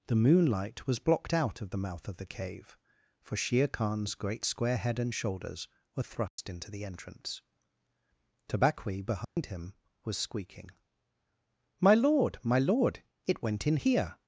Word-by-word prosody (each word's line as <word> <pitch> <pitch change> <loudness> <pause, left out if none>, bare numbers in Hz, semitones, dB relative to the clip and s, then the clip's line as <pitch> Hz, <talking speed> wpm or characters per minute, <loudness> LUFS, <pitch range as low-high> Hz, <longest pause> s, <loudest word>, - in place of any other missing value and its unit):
The 120 - +1
moonlight 115 - +4
was 125 -3 +1
blocked 165 +1 +2
out 140 - +1
of 100 - -7
the 100 - -5
mouth 90 -5 -6
of 100 -4 -8
the 95 - -9
cave, - - -10 0.4
for - - -7
Shere 130 +4 +3
Khan's 105 -4 -2
great 105 +3 -5
square 120 +1 +1
head 120 +1 -2
and 120 0 -1
shoulders 95 -5 -4 0.3
were - - -1
thrust - - -6
into 85 +1 -9
the 105 0 -8
entrance. 95 -4 -9 1.1
Tabaqui, 95 0 +1
behind 120 - -3
him, 90 -1 -10 0.3
was - - -3
squeaking: - - -6 1.1
"My 195 +3 +9
lord, 275 +4 +4
my 125 +1 +4
lord, 215 - +3 0.2
it 185 - 0
went 105 -2 -2
in 155 +1 +4
here!" 255 - +2
115 Hz, 155 wpm, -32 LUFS, 100-150 Hz, 1.1 s, My